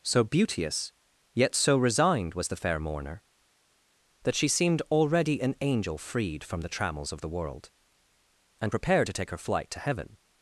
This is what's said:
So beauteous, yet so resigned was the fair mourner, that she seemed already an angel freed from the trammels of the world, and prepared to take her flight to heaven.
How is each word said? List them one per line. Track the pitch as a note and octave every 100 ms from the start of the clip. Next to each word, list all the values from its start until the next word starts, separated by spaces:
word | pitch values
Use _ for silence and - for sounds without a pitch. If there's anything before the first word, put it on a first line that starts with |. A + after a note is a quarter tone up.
So | - B2
beauteous, | A2+ D#3 A3+ - D#2 - - _ _ _ _
yet | A2+ C3
so | - - C3+
resigned | B2 A2+ E3+ D3 E2+
was | F2 E2+
the |
fair | F#2 F2+ D#2
mourner, | D#2 D2+ C#2 D#2+ _ _ _ _ _ _ _ _ _ _
that | -
she | - D3
seemed | - F3 D#3+ -
already | D#3 D3+ E3 D3+ C3+
an | B2+ -
angel | C#3+ A#2+ F2+ D#2
freed | - B2 G2 D2+
from | - F2
the | E2
trammels | - F#2+ D2 D2
of | D#2
the | D#2+
world, | F2 D#2 B1+ - _ _ _ _ _ _ _ _ _
and | G#2
prepared | A2 - F#3 A2+
to |
take | F#2+ F#2
her | E2+
flight | - F2+ -
to | F2
heaven. | - A#2+ - - _ _